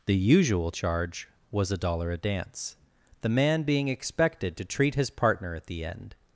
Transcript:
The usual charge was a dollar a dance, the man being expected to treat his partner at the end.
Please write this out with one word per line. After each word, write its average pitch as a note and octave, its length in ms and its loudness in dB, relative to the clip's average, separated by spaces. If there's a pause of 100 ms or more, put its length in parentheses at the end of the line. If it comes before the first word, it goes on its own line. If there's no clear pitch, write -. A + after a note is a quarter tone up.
The G2+ 80 4
usual G2 560 4
charge E2+ 580 -4 (220)
was G2+ 200 0
a G2 60 -2
dollar E2+ 340 -2
a F2 60 -4
dance, - 580 -6 (460)
the A#2 80 -2
man C#3+ 320 2
being C#3+ 260 0
expected C3 720 -2
to F#2+ 80 -6
treat C#3 300 0
his C3+ 160 0
partner F#2+ 420 0
at E2 140 -10
the E2 180 -6
end. F#2 300 -10 (200)